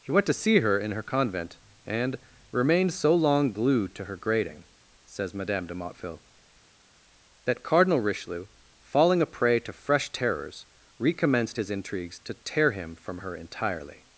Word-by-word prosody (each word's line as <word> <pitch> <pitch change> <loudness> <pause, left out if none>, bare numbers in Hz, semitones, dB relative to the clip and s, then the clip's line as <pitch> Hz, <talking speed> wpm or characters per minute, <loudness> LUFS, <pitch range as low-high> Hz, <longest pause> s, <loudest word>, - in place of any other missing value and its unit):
He - - -9
went 200 +1 +5
to - - +3
see 220 -2 +5
her 100 - +3
in 105 +1 -4
her 110 +1 -5
convent, 95 -10 -2 0.3
and 125 +5 -2 0.3
"remained 165 +9 +3
so 155 0 +3
long 145 -5 +4
glued 110 -1 +1
to 100 - -9
her 100 - -8
grating," 110 +3 -2 0.4
says - - -7
Madame 95 -2 -3
de 85 - -9
Motteville, 90 -1 -10 1.2
that - - -1
Cardinal 170 -3 +5
Richelieu, 95 -3 -4 0.3
falling 170 +4 +4
a - - +2
prey 120 -1 +2
to - - -11
fresh 145 -1 0
terrors, - - -3 0.3
recommenced 125 -9 +1
his 105 -3 -3
intrigues 95 -3 -6
to - - -9
tear 150 -1 +2
him 85 -4 -9
from 90 +2 -10
her 90 -1 -8
entirely. 85 - -6
115 Hz, 160 wpm, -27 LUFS, 95-145 Hz, 1.2 s, went